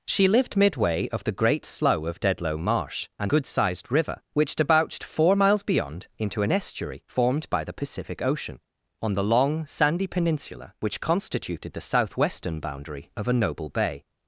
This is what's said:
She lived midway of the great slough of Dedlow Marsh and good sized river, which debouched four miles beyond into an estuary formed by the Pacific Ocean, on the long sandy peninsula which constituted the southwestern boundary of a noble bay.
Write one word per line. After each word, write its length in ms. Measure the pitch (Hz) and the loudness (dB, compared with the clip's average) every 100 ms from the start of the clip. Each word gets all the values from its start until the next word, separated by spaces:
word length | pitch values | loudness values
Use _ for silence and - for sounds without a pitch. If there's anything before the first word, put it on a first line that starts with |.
She 220 | - - 190 | -2 2 4
lived 300 | 220 247 196 | 4 2 2
midway 500 | 196 139 95 82 101 | 2 4 0 2 -2
of 140 | 110 | -2
the 80 | - | -2
great 320 | 101 113 151 | 2 2 2
slough 420 | - - 147 90 | -2 0 2 2
of 140 | 80 82 | -2 0
Dedlow 400 | 101 92 82 78 | 0 0 -2 0
Marsh 480 | 90 113 69 - - - | 0 0 -2 -8 -10 -6
and 120 | 104 | 0
good 180 | 151 - | 0 2
sized 440 | - 101 90 - | 0 0 0 0
river, 300 | 139 156 69 _ | -2 -2 -8 _
which 220 | 147 151 | 0 0
debouched 480 | - 143 156 160 - | 0 4 2 2 -6
four 320 | - - 165 | -6 2 4
miles 280 | 196 196 208 | 4 4 2
beyond 440 | - 147 71 82 - _ | 2 0 -2 -8 -12 _
into 240 | 104 - | -2 0
an 100 | 104 | 0
estuary 500 | 190 - - 78 69 _ | 0 -2 -4 -6 -8 _
formed 420 | - 123 139 - | 0 0 0 -2
by 160 | 85 | -2
the 80 | 80 | -2
Pacific 500 | - 139 - 85 90 | -4 -2 -2 -4 -4
Ocean, 360 | 127 151 - 62 _ _ _ _ | -2 -2 -6 -12 _ _ _ _
on 140 | 107 | -2
the 100 | 98 | 0
long 400 | 101 117 139 156 151 | 2 4 2 0 -2
sandy 400 | - 151 170 190 | 2 2 2 -2
peninsula 680 | 180 170 156 - 120 127 _ | 0 0 0 -2 -6 -14 _
which 200 | 107 - | -4 -2
constituted 720 | - 180 - 123 - 87 82 | 0 0 0 -4 -4 -6 -6
the 80 | 82 | -2
southwestern 800 | - 127 107 - 160 - 90 80 | 0 2 0 0 0 0 -2 -4
boundary 500 | 73 69 71 71 - - | -6 -8 -8 -10 -10 -6
of 100 | 107 | 0
a 60 | |
noble 360 | 123 95 73 78 | 2 0 -2 -6
bay. 360 | - 98 71 _ _ | -2 -2 -4 _ _